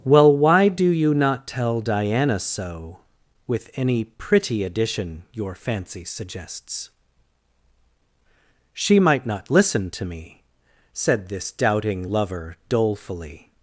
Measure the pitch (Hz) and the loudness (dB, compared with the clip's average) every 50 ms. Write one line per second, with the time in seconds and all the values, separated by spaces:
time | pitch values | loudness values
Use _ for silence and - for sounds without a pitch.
0 | _ 131 143 147 151 151 143 143 147 156 165 185 202 202 180 180 185 180 170 160 | _ 6 6 8 8 8 6 6 4 4 6 6 4 4 2 2 2 2 2 2
1 | 156 151 147 147 143 139 135 127 _ - - 127 120 117 117 117 110 113 104 104 | 2 2 2 2 2 0 0 -4 _ -10 -6 -2 -2 0 -2 -2 -2 -2 -2 0
2 | 104 104 107 123 143 143 110 92 - - - - 95 87 85 82 82 80 90 - | 0 0 0 0 0 0 -2 -2 -4 -6 -6 -6 -8 -10 -10 -12 -12 -14 -16 -20
3 | _ _ _ _ _ _ _ _ _ - 123 110 - - - - 131 127 123 117 | _ _ _ _ _ _ _ _ _ -6 -6 -6 -6 -10 -8 -4 -2 0 0 -2
4 | 110 _ _ - - - 208 202 - - 120 104 95 90 85 110 113 - - - | -4 _ _ -18 0 2 2 2 2 0 -4 -2 -4 -4 -2 -2 -2 -2 -2 -6
5 | 95 85 80 80 87 _ _ 110 104 95 90 - - - 113 101 90 - - 95 | -6 -6 -8 -12 -16 _ _ -8 -8 -8 -8 -8 -8 -6 -6 -6 -6 -10 -12 -14
6 | 87 - - - 107 90 - 95 82 - - - _ - - - - - _ _ | -12 -12 -10 -10 -12 -10 -12 -14 -12 -12 -14 -14 _ -10 -10 -10 -10 -12 _ _
7 | _ _ _ _ _ _ _ _ _ _ _ _ _ _ _ _ _ _ _ _ | _ _ _ _ _ _ _ _ _ _ _ _ _ _ _ _ _ _ _ _
8 | _ _ _ _ _ _ _ _ _ _ _ _ _ _ _ - - - 202 196 | _ _ _ _ _ _ _ _ _ _ _ _ _ _ _ -8 2 4 4 6
9 | 185 160 147 127 - 120 104 95 - - 131 180 202 - - 113 95 90 - - | 6 6 4 2 0 -4 -6 -6 -4 2 4 4 4 4 0 -2 -4 -4 -8 -8
10 | 98 87 85 82 80 - - _ _ _ _ _ _ _ _ _ _ _ _ - | -8 -8 -8 -12 -14 -18 -20 _ _ _ _ _ _ _ _ _ _ _ _ -4
11 | - - 131 107 92 90 101 92 - - - - 127 110 104 107 107 110 98 92 | -2 0 0 -2 -4 -8 -10 -8 -8 -10 -4 0 0 2 2 2 0 -2 -4 -4
12 | 92 92 101 107 104 90 92 87 80 82 82 _ _ _ 123 113 113 107 104 101 | -4 -2 -2 -2 -2 -2 -6 -10 -10 -12 -14 _ _ _ 0 0 2 0 -2 -4
13 | - - 95 85 82 76 78 - _ _ _ _ | -8 -12 -10 -10 -10 -14 -16 -20 _ _ _ _